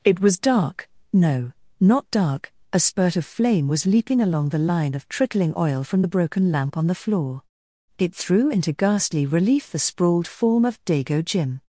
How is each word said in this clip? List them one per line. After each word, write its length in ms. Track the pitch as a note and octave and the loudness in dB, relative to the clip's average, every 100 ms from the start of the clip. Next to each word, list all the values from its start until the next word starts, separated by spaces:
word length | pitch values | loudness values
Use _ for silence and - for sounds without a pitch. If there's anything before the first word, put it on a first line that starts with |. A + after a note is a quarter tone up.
It 160 | - F#3+ | 2 4
was 200 | G3+ F#3 | 2 2
dark 500 | C4+ B3 D3 - - - _ | 0 2 0 -6 -20 -20 _
no, 380 | F#3+ E3 C3 B2 - - _ | 2 2 0 -4 -12 -20 _
not 300 | F#3+ B3 - | 4 4 0
dark 420 | A3 E3 C3+ - _ - | -2 0 -2 -8 _ -4
a 60 | F#3 | -2
spurt 380 | - - F3+ F3 | 0 0 0 0
of 80 | |
flame 420 | D3 - A#3+ G3+ C#3 | -6 -2 0 2 0
was 180 | D#3 | 0
leaping 360 | F#3+ A3 - B3+ | 2 0 2 0
along 280 | G3+ D#3+ D3 | 0 0 -2
the 80 | D#3 | -2
line 380 | D#3+ F3 D3 | 0 0 -2
of 120 | C#3 _ | -6 _
trickling 440 | - F3+ G3+ E3 F3 | -4 -2 0 -2 0
oil 260 | D#3+ C3+ | -2 -2
from 200 | C3+ F#3+ | -2 -2
the 80 | F#3 | 0
broken 440 | F#3 E3 G3 F#3 | 0 -2 0 0
lamp 280 | D#3 C#3 D#3+ | 0 -2 -2
on 80 | E3 | -2
the 80 | |
floor. 480 | F3+ - G3 C3+ C3 _ _ _ _ _ - | -4 -4 -4 -4 -8 _ _ _ _ _ -4
It 180 | F3+ - | -4 -4
threw 340 | - F#3 C#4+ | 0 2 2
into 220 | G#3+ D#3+ | 0 -2
ghastly 540 | D3 G3 G#3 - D#3+ C#3 | 0 0 0 -2 -2 0
relief 440 | E3 G3 C#4 - | 0 2 0 -2
the 80 | D#3 | -6
sprawled 480 | - - F3 E3+ F3 | -6 0 2 2 -2
form 380 | - A#3 A#3 | -2 0 2
of 200 | A#3+ A3+ - | 0 -2 -2
Dago 360 | D3+ C3 D3 | -2 0 -4
Jim. 360 | E3 G3 C3+ C3 _ | -2 -2 -2 -6 _